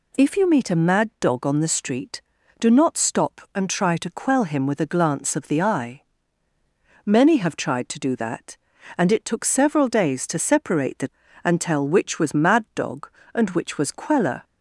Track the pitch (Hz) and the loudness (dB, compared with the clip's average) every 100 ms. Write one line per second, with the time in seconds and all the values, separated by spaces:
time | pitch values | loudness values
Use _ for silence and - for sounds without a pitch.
0 | _ - 277 403 370 294 - 170 165 190 | _ 0 2 2 4 2 2 0 2 2
1 | 226 _ 156 123 143 147 160 - - 127 | 0 _ -2 0 0 0 0 -4 -4 -8
2 | - - _ _ _ _ 226 240 330 - | -8 -16 _ _ _ _ 4 4 4 0
3 | - - 160 - - 196 190 - 185 165 | -2 0 -2 -4 -10 -6 -4 -2 0 -2
4 | 180 - - 262 180 147 135 143 156 175 | -6 -8 -2 0 0 -2 -2 -2 -2 0
5 | 165 139 - 151 - 151 202 185 117 131 | 0 0 -4 -8 -4 -2 0 -2 -6 -14
6 | _ _ _ _ _ _ _ _ _ _ | _ _ _ _ _ _ _ _ _ _
7 | - 214 285 311 175 - - 123 123 151 | 2 6 6 4 0 -4 -4 -4 -6 -6
8 | 139 127 113 131 - - _ _ - - | -4 -4 -6 -8 -14 -20 _ _ -14 -2
9 | 180 220 - 233 - - 196 208 190 226 | 2 2 -2 -4 -2 0 2 2 0 0
10 | 160 131 - 165 - 294 - 165 135 - | 0 -2 -6 -6 0 0 2 -2 -2 -4
11 | 135 _ _ - 175 175 - 147 143 185 | -10 _ _ -6 -2 0 0 -2 2 0
12 | - - 139 147 170 233 226 - - 127 | 0 -4 -2 2 2 2 0 -6 -6 -8
13 | - _ _ - 208 175 - - 143 - | -16 _ _ -2 0 -2 -6 -6 -6 -6
14 | - 302 165 - _ _ | 0 0 2 -4 _ _